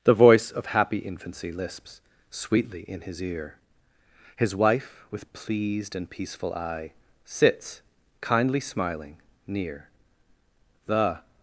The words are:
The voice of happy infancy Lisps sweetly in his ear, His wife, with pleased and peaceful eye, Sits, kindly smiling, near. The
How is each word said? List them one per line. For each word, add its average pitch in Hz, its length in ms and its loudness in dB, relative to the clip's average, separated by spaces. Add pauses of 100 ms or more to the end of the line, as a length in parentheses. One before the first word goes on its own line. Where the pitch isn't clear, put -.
The 123 120 8
voice 113 340 10
of - 180 -8
happy 107 300 0
infancy 92 540 -10
Lisps - 500 -12 (300)
sweetly - 560 -2
in 92 140 -10
his 87 200 -10
ear, 85 360 -8 (760)
His 101 200 0
wife, 107 560 0
with - 200 -12
pleased 104 640 -4
and 90 140 -6
peaceful 87 460 -8
eye, 82 380 -8 (300)
Sits, - 600 0 (380)
kindly 131 400 0
smiling, 80 560 -6 (280)
near. 87 440 -8 (1000)
The 107 320 0 (240)